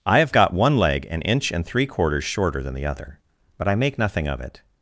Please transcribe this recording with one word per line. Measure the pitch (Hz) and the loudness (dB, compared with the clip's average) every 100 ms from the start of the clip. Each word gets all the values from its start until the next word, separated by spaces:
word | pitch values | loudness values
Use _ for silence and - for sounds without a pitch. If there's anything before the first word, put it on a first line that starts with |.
I | - 120 | 4 2
have | 160 | 4
got | 120 98 | 4 4
one | 90 127 139 | 4 2 4
leg | 82 69 - | 2 2 -2
an | 82 | -6
inch | 82 131 - | -2 -2 0
and | 85 85 | -4 -2
three | 120 135 | -2 -2
quarters | - 80 73 | 0 0 0
shorter | 69 - 90 69 | -4 -2 -2 -2
than | 67 | -6
the | 67 71 | -6 -6
other, | - - - _ _ _ _ | -6 -12 -18 _ _ _ _
but | 92 | -2
I | |
make | 101 139 123 | 0 -2 -2
nothing | 107 - 73 | -2 -2 -4
of | 65 | -4
it. | 62 - _ _ | -8 -16 _ _